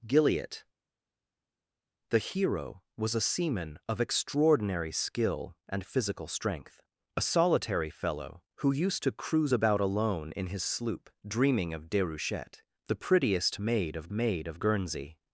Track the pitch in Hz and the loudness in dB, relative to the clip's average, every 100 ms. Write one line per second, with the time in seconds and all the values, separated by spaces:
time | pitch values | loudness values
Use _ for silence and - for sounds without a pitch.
0 | 110 143 147 82 - - _ _ _ _ | 4 4 4 2 -2 -12 _ _ _ _
1 | _ _ _ _ _ _ _ _ _ _ | _ _ _ _ _ _ _ _ _ _
2 | _ 113 - 190 185 87 67 - _ - | _ 0 2 0 0 0 -4 -12 _ -4
3 | 110 113 - - 170 104 80 76 - 104 | -2 0 -2 -2 0 -2 -4 -8 -6 -2
4 | 120 - - 143 156 143 104 90 80 - | 0 -2 -2 2 4 4 2 -2 -2 -4
5 | - - 110 76 71 - - 98 - 131 | -4 0 0 0 -6 -12 -8 -8 -2 -2
6 | 101 98 80 - 107 80 - _ _ _ | -2 -6 -8 -4 -4 -4 -8 _ _ _
7 | _ - - 170 180 151 - 92 78 - | _ -6 0 2 4 2 2 -2 -2 -2
8 | 87 76 69 80 _ - 139 139 185 - | -4 -2 -8 -14 _ -2 0 2 -2 0
9 | 135 - - 156 147 120 107 101 98 101 | -2 -4 0 0 2 2 4 4 2 2
10 | 110 90 78 - 92 95 - - 117 85 | 2 0 -4 -6 -4 -4 -6 -4 -4 -4
11 | - _ 107 107 139 120 85 80 80 101 | -10 _ -6 2 2 2 0 -6 -2 0
12 | 90 78 - 98 - - _ _ - 110 | 0 -2 -4 -6 -8 -18 _ _ -6 -6
13 | - 185 127 92 - - 107 117 85 78 | 2 4 4 2 0 -2 0 0 0 -4
14 | 80 104 120 87 82 80 104 107 90 76 | -6 -2 0 0 -4 0 0 2 0 -4
15 | 71 - _ | -8 -14 _